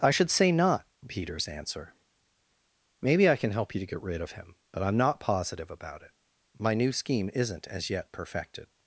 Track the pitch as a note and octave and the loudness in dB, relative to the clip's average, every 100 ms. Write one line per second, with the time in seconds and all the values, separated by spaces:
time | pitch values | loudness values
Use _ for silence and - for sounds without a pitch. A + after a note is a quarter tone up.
0 | C#3 - F3 - F#3+ E3+ F#3 B2+ _ _ | 4 4 2 6 6 6 4 2 _ _
1 | - G2 E2+ D#2 - D2+ D2 D#2+ D2 _ | -10 -8 -6 -6 -6 -6 -10 -10 -14 _
2 | _ _ _ _ _ _ _ _ _ _ | _ _ _ _ _ _ _ _ _ _
3 | B2+ E3+ F#3+ C3+ A#2 G#2 G#2 F#2 F#2 F2 | 2 4 4 4 0 -2 -4 -4 -6 -8
4 | G2 E2 E2 - F2 _ _ F2 F#2+ A2 | -6 -6 -6 -10 -18 _ _ -2 0 2
5 | C3 - - F#2+ F2 - D#2+ D#2+ D#2+ D2+ | 2 0 0 0 -2 -8 -12 -12 -12 -14
6 | - _ _ _ _ _ G#2+ A2 B2+ C3 | -18 _ _ _ _ _ 0 2 0 -2
7 | - B2 F#2+ C3 A#2+ F2+ - F#2+ - F#2 | -2 -2 -2 -2 -4 -6 -10 -8 -4 -6
8 | - - E2 - C#2+ - - _ | -6 -12 -8 -8 -8 -16 -20 _